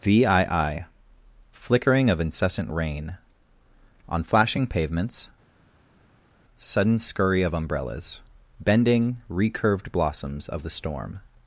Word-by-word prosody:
V 110 +5 +5
I 95 -4 +4
I 80 0 -2 0.7
Flickering 130 +1 +3
of 90 -6 +1
incessant 85 +3 0
rain 80 +2 -6 0.9
On 85 -1 -3
flashing 110 +6 +3
pavements: 85 +2 -2 1.3
Sudden 110 +3 +2
scurry 95 -4 +2
of 85 -2 -2
umbrellas: 80 -2 -4 0.4
Bending, 120 +2 +2
recurved 100 +1 -1
blossoms 75 -4 -3
of - - -8
the - - 0
storm. - - -5
95 Hz, 105 wpm, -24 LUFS, 80-115 Hz, 1.3 s, V